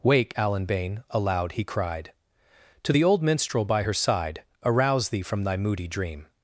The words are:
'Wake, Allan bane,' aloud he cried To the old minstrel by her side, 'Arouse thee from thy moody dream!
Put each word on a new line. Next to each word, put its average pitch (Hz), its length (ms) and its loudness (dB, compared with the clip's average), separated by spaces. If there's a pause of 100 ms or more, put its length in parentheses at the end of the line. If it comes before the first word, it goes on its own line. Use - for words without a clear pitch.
'Wake, 127 340 4
Allan 101 280 0
bane,' 95 460 -2
aloud 92 420 0
he 107 120 -4
cried 82 480 -4 (720)
To 151 100 0
the 147 120 4
old 185 200 4
minstrel 151 420 0
by 107 180 2
her 104 120 0
side, 85 500 -2 (200)
'Arouse 131 460 2
thee 101 120 -2
from 101 220 -4
thy 95 140 -2
moody 98 300 -2
dream! 85 400 -6 (160)